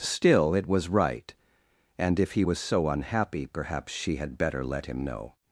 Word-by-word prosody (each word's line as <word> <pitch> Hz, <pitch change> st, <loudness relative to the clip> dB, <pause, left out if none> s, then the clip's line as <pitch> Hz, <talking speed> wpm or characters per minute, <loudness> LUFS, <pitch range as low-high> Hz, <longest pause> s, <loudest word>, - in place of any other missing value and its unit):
Still, 75 Hz, +4 st, +5 dB
it 100 Hz, -1 st, +1 dB
was 95 Hz, -3 st, 0 dB
right, 100 Hz, +1 st, +1 dB, 0.6 s
and 90 Hz, +1 st, +1 dB
if 95 Hz, -, +2 dB
he 105 Hz, -, +2 dB
was 90 Hz, -3 st, +2 dB
so 75 Hz, -, +1 dB
unhappy, 70 Hz, -1 st, -2 dB
perhaps -, -, -6 dB
she -, -, -3 dB
had 65 Hz, -, -8 dB
better 65 Hz, 0 st, -1 dB
let 70 Hz, +2 st, -5 dB
him 65 Hz, +2 st, -6 dB
know. 65 Hz, -3 st, -8 dB
75 Hz, 185 wpm, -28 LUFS, 70-95 Hz, 0.6 s, Still